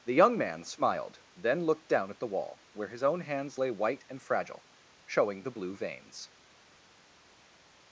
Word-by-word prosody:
The 125 - -1
young 240 - +10
man 85 - -2
smiled, 85 - -1
then - - +2
looked 160 -2 +1
down 95 - +3
at 100 - -13
the - - -2
wall, - - -5
where 105 0 -6
his 120 +4 -12
own 165 +6 +4
hands 145 -4 -5
lay 130 0 +1
white 135 - -1
and 130 0 -11
fragile, - - -2 0.4
showing 95 -1 +2
the 130 -3 -7
blue 95 -2 -7
veins. - - -9
130 Hz, 165 wpm, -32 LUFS, 100-145 Hz, 0.4 s, young